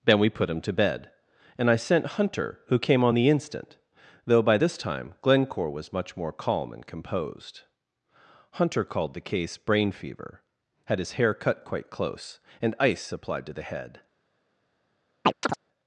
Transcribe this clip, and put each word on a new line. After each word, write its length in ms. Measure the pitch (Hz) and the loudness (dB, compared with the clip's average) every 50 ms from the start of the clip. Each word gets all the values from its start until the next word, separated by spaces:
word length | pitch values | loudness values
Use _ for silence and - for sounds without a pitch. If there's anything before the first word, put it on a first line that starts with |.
| _ | _
Then 140 | - 110 104 | 6 6 6
we 100 | 104 107 | 6 2
put 200 | - - 104 80 | 2 0 -2 -2
him 120 | 82 82 | -2 -4
to 120 | - - 92 | -4 -2 0
bed, 380 | - 104 90 67 62 - - _ _ _ _ _ _ _ - _ | 2 2 2 0 -4 -10 -18 _ _ _ _ _ _ _ -20 _
and 120 | - 123 120 | 0 2 2
I 60 | 117 | 2
sent 420 | 117 - - 180 156 - - - | 2 2 2 2 2 2 -2 -2
Hunter, 440 | - 208 190 - - 73 53 - _ _ | -2 -2 -2 0 -4 -4 -4 -6 _ _
who 120 | - 127 120 | 0 0 0
came 240 | - - 139 127 123 | 4 4 4 4 4
on 120 | 120 120 | 4 4
the 160 | 120 120 139 | 4 4 4
instant. 480 | 151 139 - - - - - _ - _ _ _ _ _ _ - _ _ _ | 4 2 0 -6 -12 -12 -12 _ -20 _ _ _ _ _ _ -20 _ _ _
Though 160 | 117 117 117 | 4 4 6
by 160 | 110 113 107 | 6 6 4
this 220 | 104 151 170 - | 4 4 0 0
time 380 | - - 104 73 65 60 - - _ | -4 -8 -6 -6 -6 -8 -12 -16 _
Glencore 500 | - 131 135 135 135 131 - - 87 76 | 2 4 4 4 4 0 -2 -4 -4 -4
was 220 | 71 73 80 - - | -4 -8 -10 -6 -6
much 240 | 92 90 - - | -6 -6 -6 -8
more 160 | 92 85 78 76 | -6 -6 -6 -6
calm 400 | - - 123 107 82 67 60 57 | -4 -2 -2 -2 -2 -4 -8 -12
and 120 | 57 - | -16 -16
composed, 800 | - - 82 - - 110 92 78 - - - - - - - _ _ _ _ _ _ _ _ _ _ _ _ _ _ _ _ _ _ - | -14 -14 -14 -8 -6 -4 -4 -4 -6 -10 -14 -20 -20 -20 -20 _ _ _ _ _ _ _ _ _ _ _ _ _ _ _ _ _ _ -2
Hunter 300 | - - - - 127 98 | -2 -2 0 0 -2 -4
called 300 | - - 98 82 73 65 | -2 -4 -4 -4 -4 -6
the 80 | 87 | -12
case 360 | - - 104 92 85 80 - | -8 -4 -4 -4 -4 -4 -8
brain 340 | - _ - 107 107 104 101 | -8 _ 2 2 4 2 2
fever; 520 | 92 - - 69 - - - - - _ _ _ _ _ _ _ _ _ _ | -2 -4 -12 -12 -12 -12 -16 -18 -18 _ _ _ _ _ _ _ _ _ _
had 140 | - 110 90 | -4 -4 -2
his 140 | 87 - - | -2 -6 -2
hair 200 | - 120 110 104 | 0 2 0 0
cut 320 | - - 131 113 - - | 0 -2 -2 -2 -2 -6
quite 240 | - - 76 - _ | -8 -8 -8 -8 _
close, 500 | - - 95 78 - - - - - _ _ _ - _ | -6 -6 -6 -6 -6 -10 -16 -18 -20 _ _ _ -10 _
and 140 | - 113 110 - | -2 -2 0 2
ice 320 | 139 127 90 - - - | 0 0 0 -2 -6 -10
applied 340 | - 82 - - 82 69 65 | -12 -10 -6 -6 -6 -6 -6
to 80 | 73 71 | -8 -12
the 80 | 76 | -12
head. 400 | 73 - 87 69 62 60 - - _ _ _ _ _ _ _ _ _ _ _ _ _ _ _ _ _ _ _ _ _ _ _ _ _ - - _ - - - _ _ _ _ _ _ | -10 -10 -10 -10 -10 -12 -18 -20 _ _ _ _ _ _ _ _ _ _ _ _ _ _ _ _ _ _ _ _ _ _ _ _ _ -2 -2 _ -6 -6 -6 _ _ _ _ _ _